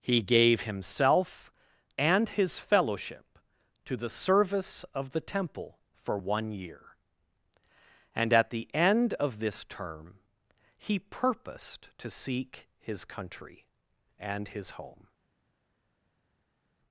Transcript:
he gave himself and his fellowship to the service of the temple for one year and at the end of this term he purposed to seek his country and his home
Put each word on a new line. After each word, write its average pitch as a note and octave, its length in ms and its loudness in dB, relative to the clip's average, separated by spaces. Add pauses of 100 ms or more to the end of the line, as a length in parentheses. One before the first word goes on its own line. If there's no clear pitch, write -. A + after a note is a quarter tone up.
he A#2+ 200 2
gave A#2 400 6
himself C3 880 0 (460)
and F3+ 320 2
his - 300 -2
fellowship G#2+ 800 0 (480)
to C3+ 100 -4
the A2+ 140 -6
service G3 760 2 (120)
of C3+ 160 -4
the D#3+ 100 -2
temple D3 580 -6 (140)
for - 240 -2
one G#2 360 -2
year F2+ 440 -10 (1200)
and A2+ 180 4
at A2+ 180 6
the A2+ 240 -6
end G3+ 400 2
of B2 240 -2
this G#2+ 260 -2
term E2+ 540 -12 (580)
he G#3 220 -2
purposed - 1000 -4
to - 140 -10
seek - 580 -6 (100)
his - 260 -8
country D#2+ 600 -12 (520)
and G2+ 300 -4
his G2+ 220 -8
home - 360 -16 (1800)